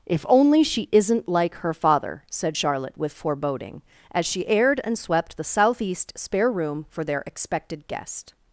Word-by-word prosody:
"If 170 -4 -2
only 285 +4 +7
she 270 -7 -2
isn't 215 0 +4
like 170 -1 +1
her 165 -2 -3
father," 155 -3 +1
said 160 -5 -3
Charlotte 140 -4 -2
with 150 -1 -4
foreboding, 145 -3 -5 0.3
as 175 -1 0
she 180 +1 -2
aired 255 +5 +4
and 225 0 -2
swept 165 -1 -2
the 160 - -7
southeast 210 -2 +1
spare 215 +5 0
room 155 -6 -4
for 160 - -7
their 145 -2 -3
expected 160 -2 -7
guest. - - -9
170 Hz, 170 wpm, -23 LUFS, 155-220 Hz, 0.3 s, only